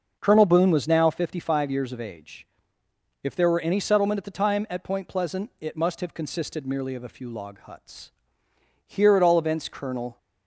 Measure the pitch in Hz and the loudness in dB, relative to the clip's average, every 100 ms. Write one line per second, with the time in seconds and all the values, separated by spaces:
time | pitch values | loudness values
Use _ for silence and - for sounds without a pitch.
0 | _ _ - 214 196 175 185 156 123 160 | _ _ 4 6 6 6 6 2 2 2
1 | 165 - 180 175 - 151 143 135 127 120 | 2 0 -6 -6 -2 -2 0 -4 -4 -8
2 | 110 85 76 - _ _ _ _ _ _ | -10 -12 -18 -20 _ _ _ _ _ _
3 | _ _ 139 - 175 170 156 196 - 208 | _ _ -6 0 2 2 0 -2 0 0
4 | 202 208 202 - 208 208 208 180 - 196 | 2 -2 -6 -4 -2 -2 -4 -8 -6 -8
5 | 185 190 180 185 214 _ 156 160 170 - | -4 -6 -4 -4 -8 _ -10 -2 -4 -2
6 | 175 - 151 - 151 156 135 135 135 127 | -10 -8 -8 -6 -6 -8 -6 -6 -6 -8
7 | 123 - 123 113 101 101 - 92 - - | -12 -12 -10 -8 -10 -14 -18 -20 -18 -20
8 | - _ _ _ _ _ _ _ _ - | -20 _ _ _ _ _ _ _ _ 2
9 | 208 196 175 170 156 160 - - 135 127 | 4 6 6 4 2 -4 -6 -10 -8 -6
10 | 120 - _ _ | -8 -12 _ _